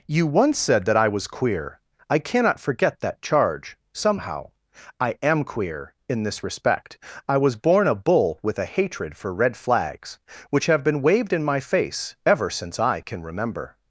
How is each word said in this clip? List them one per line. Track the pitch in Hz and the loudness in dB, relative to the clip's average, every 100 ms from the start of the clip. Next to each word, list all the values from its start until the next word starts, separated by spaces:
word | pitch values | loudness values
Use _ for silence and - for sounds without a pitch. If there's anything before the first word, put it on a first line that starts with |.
| - | -2
You | 156 | 0
once | 160 151 285 294 | 2 4 2 2
said | - 113 | 2 2
that | 95 110 | 4 2
I | 110 | 2
was | 101 - | 0 -6
queer; | - 127 92 71 - _ _ _ | -4 -2 -2 -6 -14 _ _ _
I | 151 | -2
cannot | - 247 226 - | 0 0 0 0
forget | - 131 180 - | -4 0 0 0
that | 98 - | -8 -8
charge, | - 151 104 71 - - _ | 0 2 2 -2 -12 -20 _
somehow. | - 214 202 90 73 - _ _ - - _ | -4 -2 -2 -6 -10 -12 _ _ -20 -20 _
I | 123 - | -4 0
am | 147 160 | 0 2
queer; | 135 - 90 76 71 _ - | 0 -4 -4 -6 -12 _ -4
in | 117 | -2
this | 107 - | -2 -4
respect: | 92 - 123 98 - - - - - | -8 -2 0 0 -4 -20 -18 -12 0
I | 139 | 2
was | 139 | 2
born | 113 160 190 185 | 2 4 4 4
a | |
bull | 107 123 175 92 76 | 2 2 4 4 0
with | 107 101 | -4 -2
a | |
hatred | 92 - 196 - 82 | -4 -2 -2 -4 -8
for | 76 101 | -6 -8
red | 90 127 | 0 0
flags, | - - 117 78 - - - _ - - | 0 0 0 0 -8 -18 -20 _ -20 -2
which | 143 | 0
have | - 156 | 2 2
been | 143 147 | 2 2
waved | 139 214 214 | 2 2 2
in | 170 | -2
my | 151 139 | 0 -2
face | - 185 85 - - - | 0 -2 -2 -6 -12 -2
ever | 156 151 92 | 2 2 0
since | - 90 - | -4 -8 -2
I | 117 90 | -2 -2
can | - 90 | -6 -10
remember. | 82 87 117 92 65 _ _ | -8 -6 -6 -6 -10 _ _